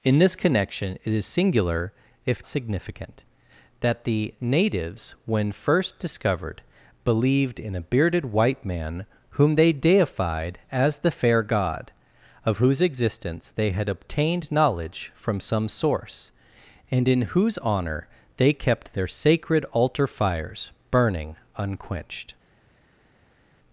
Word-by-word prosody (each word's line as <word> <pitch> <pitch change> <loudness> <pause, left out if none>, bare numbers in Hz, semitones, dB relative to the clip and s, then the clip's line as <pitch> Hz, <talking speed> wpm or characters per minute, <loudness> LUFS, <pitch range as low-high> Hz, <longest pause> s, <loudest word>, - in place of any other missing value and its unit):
In 130 +1 +5
this 185 +3 +6
connection 100 - 0
it 110 - -2
is 105 -2 0
singular, 95 - +1 0.3
if 125 - -2
significant, 110 -10 -6 0.6
that 120 0 0
the 110 -2 -2
natives 125 - 0
when 105 -2 0
first 150 - 0
discovered 175 -5 -3 0.4
believed 125 +2 +2
in 105 -4 -7
a 90 - -5
bearded 150 - +2
white 120 +3 +1
man 85 +1 -6 0.3
whom 150 +1 +4
they 160 +1 +7
deified 95 - +2
as 140 +3 +2
the 170 +2 +1
Fair 115 -4 +3
God 100 -7 -2 0.5
of 110 -3 +1
whose 130 +5 +3
existence 115 - -1
they 110 -2 0
had 105 +2 -2
obtained 150 - -2
knowledge 130 - 0
from 105 -4 -4
some 110 +2 0
source - - -1 0.6
and 125 0 +2
in 130 -1 +4
whose 200 - +1
honor 95 - -3 0.3
they 135 +3 +6
kept 135 -4 -2
their 95 -2 -2
sacred 155 - +3
altar 130 +4 +2
fires 85 -10 -3 0.2
burning 90 -11 +1 0.2
unquenched. 100 -2 -7
120 Hz, 125 wpm, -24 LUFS, 100-145 Hz, 0.6 s, they